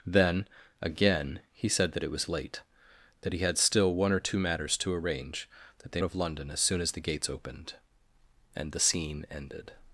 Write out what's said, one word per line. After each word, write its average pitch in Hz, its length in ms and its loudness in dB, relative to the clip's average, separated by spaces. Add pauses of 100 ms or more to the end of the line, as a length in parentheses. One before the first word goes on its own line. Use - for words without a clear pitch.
Then, 90 420 4 (340)
again, 82 580 2 (140)
he - 160 -2
said 90 240 2
that - 100 -4
it 71 80 -2
was - 180 -4
late; - 320 -6 (600)
that - 120 -2
he 87 60 -4
had 92 180 2
still 98 360 6
one 95 180 4
or 95 80 4
two - 200 -2
matters 82 380 0
to 92 160 -2
arrange; 78 560 -4 (300)
that - 120 -14
they 87 120 -2
of 92 120 -2
London 80 360 -2
as 73 100 -4
soon 90 200 2
as 85 100 0
the - 100 -8
gates 76 280 -2
opened. - 460 -10 (800)
And 76 160 -6
the 87 80 -6
scene 78 500 0
ended. 71 460 -12 (180)